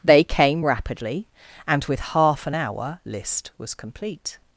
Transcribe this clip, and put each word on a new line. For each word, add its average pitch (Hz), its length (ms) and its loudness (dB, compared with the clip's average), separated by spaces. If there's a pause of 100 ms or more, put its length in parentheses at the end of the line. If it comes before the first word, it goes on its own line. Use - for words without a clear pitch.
They 151 200 8
came 151 420 2
rapidly, 127 640 -4 (400)
and 143 160 0
with 135 160 -2
half 156 460 2
an 147 100 -4
hour 143 500 -6
list - 540 -8
was - 160 -10
complete. - 640 -12 (180)